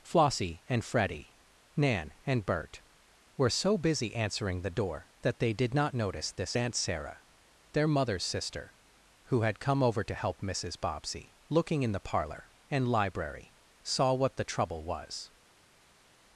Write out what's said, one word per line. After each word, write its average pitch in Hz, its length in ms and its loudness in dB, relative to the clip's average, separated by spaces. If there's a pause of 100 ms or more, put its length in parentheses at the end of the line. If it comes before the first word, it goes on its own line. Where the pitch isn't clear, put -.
Flossie 117 640 4
and 120 160 0
Freddie, - 540 0 (380)
Nan 110 380 0 (120)
and 127 200 0
Bert, - 360 -4 (560)
were 127 140 4
so 202 260 2
busy 151 380 0
answering 98 460 0
the 95 80 -2
door 85 400 -4 (120)
that 127 180 0
they 117 140 2
did 120 200 0
not 147 220 0
notice 98 380 -2
this - 260 -4
Aunt 120 180 -2
Sarah, 76 460 -4 (500)
their 151 160 2
mother's 127 360 2
sister, - 500 -6 (520)
who 123 160 2
had 110 180 0
come 139 220 2
over 113 220 2
to 98 100 -4
help - 280 -4
Missus 92 340 -6
Bobbsey, - 580 -6 (160)
looking 156 320 2
in 117 100 0
the 95 80 -2
parlor - 520 -4 (180)
and 131 180 2
library, 95 680 -2 (280)
saw 131 320 2
what 131 220 0
the 107 80 -2
trouble 85 400 -2
was. - 480 -8 (1040)